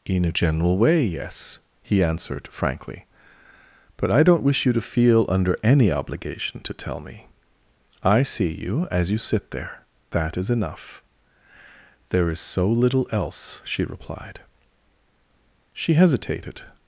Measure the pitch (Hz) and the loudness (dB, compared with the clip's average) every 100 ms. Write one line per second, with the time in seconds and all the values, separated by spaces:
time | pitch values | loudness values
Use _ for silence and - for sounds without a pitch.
0 | - 92 87 80 85 80 87 92 120 170 | -2 0 0 2 0 2 2 4 4 4
1 | 113 80 - - - - _ _ - 98 | 0 -2 -8 -10 -10 -12 _ _ 0 2
2 | 85 80 - - - - 73 65 - - | 2 0 -6 -8 -10 -4 -4 -4 -10 -14
3 | _ _ _ _ - - _ _ _ - | _ _ _ _ -20 -20 _ _ _ -6
4 | 92 113 160 175 135 139 135 113 - - | 2 4 6 4 2 2 2 0 0 2
5 | 120 113 - 95 90 - 107 143 107 73 | 6 4 4 2 2 2 4 6 4 2
6 | 71 71 73 76 - - - - 80 69 | -4 -8 -8 -8 -10 -10 -12 -8 -8 -8
7 | 76 101 - _ _ _ _ _ _ _ | -10 -18 -20 _ _ _ _ _ _ _
8 | 92 107 139 - 90 82 85 123 180 90 | 2 2 2 0 -2 -2 -4 -4 -2 -2
9 | 87 107 - 104 _ 67 - - _ _ | 0 -2 0 -2 _ -10 -10 -14 _ _
10 | _ 85 80 90 101 120 82 - - - | _ -4 -2 -4 -2 -2 -4 -8 -18 -20
11 | _ _ _ _ _ - - - _ _ | _ _ _ _ _ -20 -20 -20 _ _
12 | _ 92 85 80 - - 92 117 123 131 | _ 0 2 0 -2 0 2 2 2 2
13 | 123 107 76 - - - - - 90 - | -2 -4 -4 -4 -6 -8 -8 -4 -4 -6
14 | - - - - - _ _ _ _ _ | -12 -12 -12 -18 -20 _ _ _ _ _
15 | _ _ _ _ _ _ _ - - 156 | _ _ _ _ _ _ _ -8 0 4
16 | 180 139 - 87 - - - _ | 4 2 -2 -8 -8 -16 -20 _